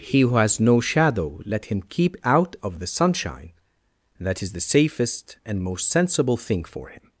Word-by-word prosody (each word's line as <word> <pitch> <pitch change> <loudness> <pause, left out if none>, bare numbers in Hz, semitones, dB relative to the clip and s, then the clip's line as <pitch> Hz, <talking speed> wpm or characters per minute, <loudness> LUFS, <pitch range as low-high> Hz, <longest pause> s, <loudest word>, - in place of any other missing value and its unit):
He 135 - +2
who 125 -2 +3
has 110 -1 +4
no 120 +2 +5
shadow, 120 - +1
let 110 +1 -5
him 100 -4 -5
keep 175 - -1
out 170 +4 +3
of 95 -6 -7
the 90 - -9
sunshine; 85 - -1 0.7
that 95 +1 -4
is 95 -2 -7
the 85 -1 -4
safest 120 -5 +1
and 105 -4 -5
most 90 0 -2
sensible 165 -8 +2
thing 110 -6 -4
for 90 - -14
him." - - -21
115 Hz, 185 wpm, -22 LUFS, 95-150 Hz, 0.7 s, no